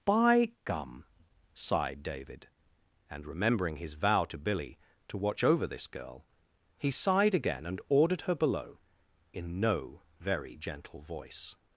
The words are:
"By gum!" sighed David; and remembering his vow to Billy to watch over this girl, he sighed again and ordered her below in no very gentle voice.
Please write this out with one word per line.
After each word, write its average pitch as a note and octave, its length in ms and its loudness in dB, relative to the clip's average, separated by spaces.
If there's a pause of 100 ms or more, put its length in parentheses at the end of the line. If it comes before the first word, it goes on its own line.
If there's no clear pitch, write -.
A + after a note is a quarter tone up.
"By A#3 600 6
gum!" C#2 420 -6 (480)
sighed C#2+ 500 -2
David; C2+ 440 -8 (640)
and D2 160 -8
remembering F2 500 0
his D2+ 180 -8
vow G2 300 4
to - 120 -8
Billy D2+ 420 -4 (300)
to - 80 -6
watch G2+ 260 0
over C3 240 4
this C2+ 200 -8
girl, B1+ 380 -12 (520)
he C#3+ 140 0
sighed G3 440 2
again D#2+ 320 0
and F2+ 240 -4
ordered D#3+ 320 4
her F3 140 -2
below G#2+ 420 0 (560)
in F2 260 -6
no D2+ 420 0 (180)
very D#2+ 360 -2
gentle D2+ 460 -10
voice. D#2 540 -10 (220)